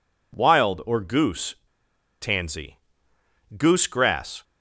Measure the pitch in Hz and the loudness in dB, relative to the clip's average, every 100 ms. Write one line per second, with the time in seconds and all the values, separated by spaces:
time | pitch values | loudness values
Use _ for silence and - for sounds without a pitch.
0 | _ _ _ - 127 160 107 92 - 117 | _ _ _ 0 4 6 4 -2 -4 -4
1 | 92 127 139 82 - - _ _ _ _ | 0 0 0 -2 -10 -14 _ _ _ _
2 | _ _ - 98 85 78 69 _ _ _ | _ _ -4 -2 -4 -10 -14 _ _ _
3 | _ _ _ _ _ 104 156 185 - 127 | _ _ _ _ _ 0 2 2 0 2
4 | 123 76 - - _ _ | 0 0 -8 -18 _ _